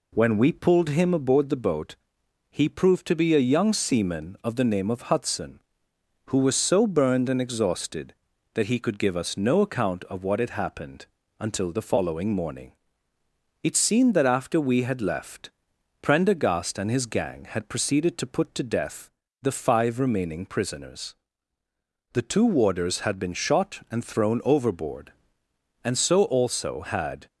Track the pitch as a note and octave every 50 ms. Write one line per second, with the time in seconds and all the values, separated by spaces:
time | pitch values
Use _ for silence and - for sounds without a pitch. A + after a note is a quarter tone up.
0 | _ _ - A2 A2+ A#2 A2 G2+ A#2+ D#3+ E3+ - - F3 F3 F3 E3+ D#3 C#3 D#3
1 | F3+ F3+ F3+ E3 C3+ B2+ C3 C#3+ C#3+ C3+ D3+ B2+ A2 G2 D#2+ D2+ D#2+ - - _
2 | _ _ _ _ _ _ _ _ _ _ _ - D3 D#3 - - - F#3+ F#3 F3
3 | - - F3 D#3 E3+ E3 D#3+ D3 B2+ B2 C#3 E3 G3 A3 G#3 - - - C#3+ A#2
4 | G2+ F2+ E2+ D#2 D2+ E2+ G2+ - - A#2 A2+ B2 B2+ A#2 G#2+ G2 F#2+ G#2 A#2+ A#2+
5 | - - E3 D3+ - - - - E2+ D2 - - _ _ _ _ _ _ _ _
6 | _ _ _ _ _ - - C3+ C3 C3+ B2+ - - - F3 F#3+ A#3+ G#3+ F3 D3+
7 | C#3+ B2+ B2+ B2+ B2+ B2 C3 B2+ B2+ B2 A#2+ A2 A2 F#2 E2+ - - - - E2
8 | C2+ C2 _ _ _ _ _ _ _ _ _ A2+ G#2+ G2+ B2 A#2 - B2 G#2 G2+
9 | - G2 F2 F2 E2+ - - G2+ G2 A#2 D3 G3 G#3 - - B2 A2+ F#2+ F2+ F2+
10 | - - G2 F#2 F#2 F#2+ G2+ G#2+ A#2+ A#2 - A2 F#2 E2 _ - D#2+ C#2 C2+ C2
11 | - _ _ _ _ _ _ _ G2+ A2 - - F#2+ F2 E2+ A2 - - - G#2
12 | F#2 E2+ D#2+ D#2+ F#2 A2 G#2 F#2 E2+ D#2 C2+ B1+ C2 C2 _ _ _ _ _ _
13 | _ _ _ _ _ _ _ _ _ _ _ _ - D#3+ - - - - G#3 A#3
14 | C4 B3 G3+ E3+ C#3 B2+ B2 C3 C3 - - E3 D3 C3 B2 B2+ B2+ A#2+ C3+ B2+
15 | G#2+ F2+ D#2 C2 - - - - - - _ _ _ _ _ _ _ _ _ _
16 | - - C#3+ E3 F#3 G#3 G3+ D3+ B2+ G2+ F2 E2+ E2+ - - - G2 G#2+ A#2+ C3+
17 | B2 A2 - G2+ E2 C#2 B1+ C2 - - - A2+ - _ - A#2+ - - C#3 D3
18 | D#3 F3 E3+ - C3+ - - - D#3+ - _ - D3 A2+ G2+ F2+ D2 D2 - -
19 | - _ _ _ _ _ _ _ - C3+ B2+ - - - A#2+ A2+ A#2 A#2+ A#2 B2
20 | C3+ C3 A2 F#2+ F2+ E2 D#2 E2 G2 - - - G2 - - C#2+ C#2 C2 C2 C#2
21 | - - - _ _ _ _ _ _ _ _ _ _ _ _ _ _ _ _ _
22 | _ _ - B2 A#2 _ - G3 A#3 A#3+ F#3+ C3+ A2 G2 F2+ F2+ F2 F2+ - -
23 | - A2 G2 F#2+ G2 F#2 E2+ - - - C#3+ F3 F#3+ - - - - _ A#2 A#2
24 | A#2 - - A#2 G#2+ G#2+ A2+ A#2+ - B2 D3 D3 A#2+ A#2 F#2 E2+ D#2+ D2 B1+ C#2
25 | D2 - _ _ _ _ _ _ _ _ _ _ _ _ _ _ _ A#2+ B2 -
26 | - - E3+ G3 G3+ - B2+ B2+ B2 A#2+ - - - D2+ B1 C#2 E2+ - - F#2+
27 | D#2+ C#2+ C2+ C#2+ - _ _ _